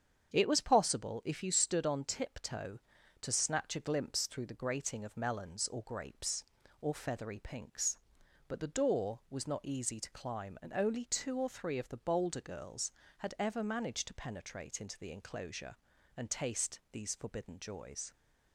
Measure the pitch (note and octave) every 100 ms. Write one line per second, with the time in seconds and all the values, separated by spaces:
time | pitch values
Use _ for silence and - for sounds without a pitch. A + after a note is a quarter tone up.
0 | _ _ _ D#3+ G3 D4+ - A#3+ - A2+
1 | A2 A2+ - D#3 F#3 - - F3 D#3 C#3
2 | C#3 - C4 - - G#2+ G2+ G#2 _ -
3 | - - - - - D3+ - D#3 D3 D3+
4 | A2+ - - - A#2 - B2+ C3+ - A2
5 | G#2 - A#2 A2 F2+ G2 - A#2 - A2+
6 | C#2 - - - - _ - - D3 D3
7 | - A#2 A2 G2+ - B2 - - - -
8 | _ - - - - C3+ D3 C4 C#4 D3
9 | G2+ A#2 _ C3+ C#3+ C#3+ - C3+ A#2+ A2+
10 | - - B2+ A2+ G2 F#2 E2 - G#3 A#3
11 | A#3+ - C#4 B3+ C4 - F3 C3+ - A#2+
12 | - E3+ F3+ C3 - - - - - -
13 | - - G3 - G#3 A3+ G#3+ A3+ G3+ -
14 | - - C3 G2 - G2 E2 - G2+ -
15 | F#2+ F2+ - A2 F2+ - C2 - _ _
16 | _ - A#2 - C3 A2 - - _ A2+
17 | G#2 - A#2 G#2+ G2+ F2+ - F#2+ A#1+ -
18 | - _ _ _ _